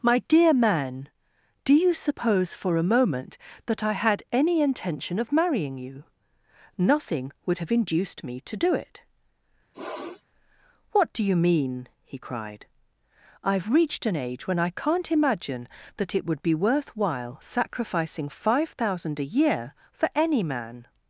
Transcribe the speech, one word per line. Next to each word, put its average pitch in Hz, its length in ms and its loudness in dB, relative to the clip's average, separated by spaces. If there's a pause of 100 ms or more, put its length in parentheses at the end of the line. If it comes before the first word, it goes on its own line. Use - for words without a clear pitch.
"My 240 260 4
dear 330 240 6
man, 147 580 0 (540)
do 285 120 6
you 349 180 6
suppose 208 600 0
for 175 200 -2
a 165 140 2
moment 202 480 0 (300)
that 220 160 -2
I 214 100 -2
had 208 380 0
any 320 280 2
intention 190 600 -2
of 233 120 -4
marrying 269 460 0
you? 135 280 -12 (720)
Nothing 180 560 0 (140)
would 180 140 0
have 165 120 -4
induced 165 520 0
me 123 160 -8
to - 180 -8
do 349 160 2
it." - 300 -6 (1900)
"What 403 180 4
do 214 140 -2
you 190 100 2
mean?" 147 540 2 (160)
he 131 140 -14
cried. 107 480 -10 (760)
"I've 196 320 0
reached 320 320 2
an 196 80 0
age 127 320 -4
when 175 140 0
I 175 80 0
can't 339 420 -2
imagine 214 560 0 (300)
that 196 180 -4
it 196 100 0
would 160 160 -2
be 160 140 2
worth 226 400 0
while 131 460 -4
sacrificing 165 880 -4
five 262 400 0
thousand 175 500 -2
a 143 60 -2
year 180 500 0 (160)
for - 240 -2
any 302 280 2
man. 120 440 -6 (240)